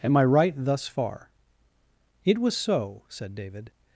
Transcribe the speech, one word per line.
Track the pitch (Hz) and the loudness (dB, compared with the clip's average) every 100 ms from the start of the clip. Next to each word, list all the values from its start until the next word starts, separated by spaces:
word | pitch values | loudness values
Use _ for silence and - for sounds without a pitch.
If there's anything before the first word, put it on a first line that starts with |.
Am | 147 139 | 4 4
I | |
right | 131 143 180 139 | 6 4 2 0
thus | 131 139 - | -2 -2 -4
far?" | - 113 101 - _ _ _ _ _ _ _ _ _ | -6 -6 -8 -18 _ _ _ _ _ _ _ _ _
"It | 185 220 | 0 2
was | 240 - | 0 -2
so," | - 170 101 101 _ | 0 0 -2 -10 _
said | - 101 | -12 -10
David. | 101 98 101 113 _ _ | -10 -12 -12 -16 _ _